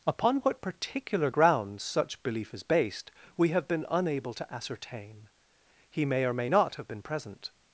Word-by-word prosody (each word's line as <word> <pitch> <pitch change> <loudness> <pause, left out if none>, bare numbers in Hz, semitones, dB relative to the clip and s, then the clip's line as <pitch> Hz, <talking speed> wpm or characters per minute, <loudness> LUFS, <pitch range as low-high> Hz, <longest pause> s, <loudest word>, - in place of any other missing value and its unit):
Upon 240 +4 +3
what 270 -1 0
particular 195 - -2
grounds 130 -10 +4
such - - -2
belief 110 -3 -5
is - - -9
based, - - +1 0.3
we 170 -1 +4
have 180 +2 0
been 165 -2 -1
unable 150 -8 -1
to - - -9
ascertain. 110 -2 -10 0.6
He 150 - -1
may 130 -1 +1
or 125 -1 +1
may 120 0 -2
not 195 +3 +4
have - - -11
been 105 -2 -10
present. 145 -10 -7
145 Hz, 170 wpm, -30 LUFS, 115-175 Hz, 0.6 s, grounds